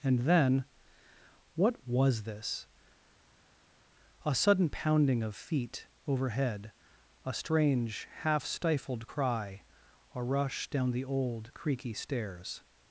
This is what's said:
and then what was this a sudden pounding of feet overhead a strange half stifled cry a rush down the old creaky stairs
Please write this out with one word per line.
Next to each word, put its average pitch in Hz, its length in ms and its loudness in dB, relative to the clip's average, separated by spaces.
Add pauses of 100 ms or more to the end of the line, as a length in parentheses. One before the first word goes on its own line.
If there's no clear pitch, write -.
and 127 180 2
then 131 440 4 (880)
what 214 200 2 (100)
was 120 380 2
this 107 440 -8 (1600)
a 147 100 0
sudden 185 360 4
pounding 147 520 2
of 107 140 -4
feet - 520 -4 (200)
overhead 123 640 -2 (540)
a 127 60 -4
strange 135 760 2 (160)
half 151 220 0
stifled 135 640 -2
cry 113 560 -2 (540)
a 127 80 -4
rush 135 460 -2
down 127 220 2
the 123 140 -2
old 127 480 -2
creaky 123 400 -4
stairs 101 720 -6 (260)